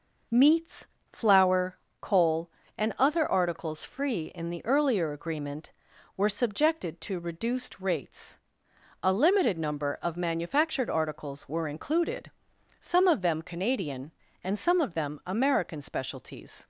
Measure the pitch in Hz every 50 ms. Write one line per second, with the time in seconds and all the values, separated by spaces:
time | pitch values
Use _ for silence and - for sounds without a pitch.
0 | _ _ _ _ _ _ 233 240 269 294 320 330 330 - - - - _ _ _
1 | _ _ - - - 214 196 190 190 185 185 185 180 185 - _ _ _ _ _
2 | - - 214 185 170 165 156 165 170 _ _ _ _ _ _ - 214 220 - -
3 | 247 294 294 339 294 - - 190 180 175 165 - - 160 160 - - - - -
4 | 277 285 247 175 156 - - - 165 170 175 170 - - 269 294 302 277 240 190
5 | 170 151 147 147 - 165 160 151 143 143 143 151 - - _ _ _ _ _ -
6 | - _ _ - 196 208 202 - 254 214 196 - 294 311 320 - - 165 156 _
7 | - - 196 175 170 170 165 - 226 233 247 254 - - - - 185 190 175 143
8 | - _ - - - - - _ _ _ _ _ _ _ _ _ _ - - _
9 | - 185 185 202 269 349 403 403 320 240 180 165 160 151 151 143 147 143 - -
10 | - 170 160 175 180 170 165 165 170 - - 285 320 311 - - 240 175 110 160
11 | 160 160 160 - - 143 139 139 - - 147 165 165 151 147 - - - 302 339
12 | 349 196 135 - - - _ _ _ _ _ _ _ _ _ _ - - - 359
13 | 381 370 311 202 180 175 156 160 160 - 170 170 185 226 262 214 170 147 135 127
14 | 131 160 _ _ _ _ _ _ - 185 202 202 - 339 359 359 311 196 - 165
15 | 151 143 151 - _ - 196 226 262 285 277 214 170 - 175 147 139 - - 143
16 | 131 - - 131 _ - 139 117 - - - - -